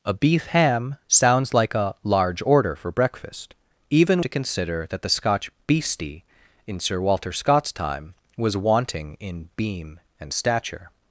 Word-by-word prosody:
A 105 - -3
beef 155 - +2
ham 140 -5 +2
sounds 125 0 +6
like 115 -1 +2
a 100 -3 -1
"large 95 -4 0
order" 140 0 +4
for 85 - -10
breakfast, 125 +6 -4 0.4
even 170 +4 +4
to - - -2
consider 90 - -4
that - - -8
the - - -6
Scotch - - 0 0.2
"beastie," 90 - -1 0.4
in 95 -5 -9
Sir 90 +1 -1
Walter 95 -1 -1
Scott's 145 +9 +2
time, 75 +5 -8 0.2
was 110 -3 -1
wanting 100 -8 -1
in 85 -5 -11
"beam" 85 -7 -7 0.2
and - - -10
stature. 115 -1 -3
110 Hz, 150 wpm, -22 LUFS, 90-130 Hz, 0.4 s, sounds